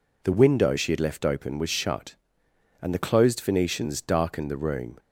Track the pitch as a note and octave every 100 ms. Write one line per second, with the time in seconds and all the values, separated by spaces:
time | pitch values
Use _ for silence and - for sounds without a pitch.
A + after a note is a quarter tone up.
0 | _ _ - F#2 C#3 C3 E2+ C#2 - D2+
1 | D#2 - D#2 C#2+ - D2 D#2+ - - B1
2 | - _ _ _ _ _ _ _ F2+ F2
3 | - A2+ B2 A#2 - F#2+ F2 - D#2 C#2+
4 | - E2+ E2 - D2 C#2+ D#2 C2+ A#1+ C2
5 | _